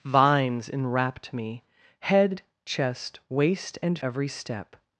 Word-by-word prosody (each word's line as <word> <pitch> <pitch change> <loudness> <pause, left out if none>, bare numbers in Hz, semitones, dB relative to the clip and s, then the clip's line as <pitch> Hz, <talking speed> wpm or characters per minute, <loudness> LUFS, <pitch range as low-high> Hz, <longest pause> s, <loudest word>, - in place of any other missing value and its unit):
Vines 135 -3 +5
enwrapped 130 -1 -2
me, 115 -1 -7 0.4
head, 195 0 +4 0.2
chest, 130 -4 -3
waist, 150 +8 +1
and 175 -1 0
every 135 +2 -2
step. 120 -7 -8
135 Hz, 110 wpm, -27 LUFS, 125-145 Hz, 0.4 s, Vines